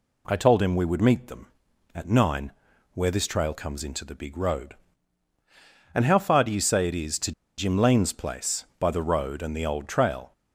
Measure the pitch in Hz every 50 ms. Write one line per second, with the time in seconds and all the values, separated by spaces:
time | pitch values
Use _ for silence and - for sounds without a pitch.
0 | _ _ _ _ _ - 101 101 - 127 120 101 101 92 90 90 90 82 87 85
1 | 104 123 120 - - - - 58 - _ _ _ _ _ _ _ _ _ _ -
2 | - 80 107 127 110 85 71 69 69 69 _ _ _ _ _ _ _ _ _ 95
3 | 90 90 87 101 - - - 95 80 78 73 - - 78 73 71 73 71 67 -
4 | - - 73 - 76 71 71 82 92 92 80 67 67 71 - _ _ _ _ _
5 | _ _ _ _ _ _ _ _ _ _ _ - - - _ _ _ _ - 117
6 | 117 139 185 196 190 - 165 143 127 113 104 101 - - 113 98 90 87 85 87
7 | 78 78 76 - - - 80 _ _ _ _ - 104 98 92 98 110 123 127 113
8 | 92 - - - - 73 64 64 - - - - - _ _ _ 92 87 82 87
9 | 80 80 85 76 69 67 71 76 85 80 78 78 80 78 73 73 69 - - -
10 | 131 95 67 64 64 - _ _ _ _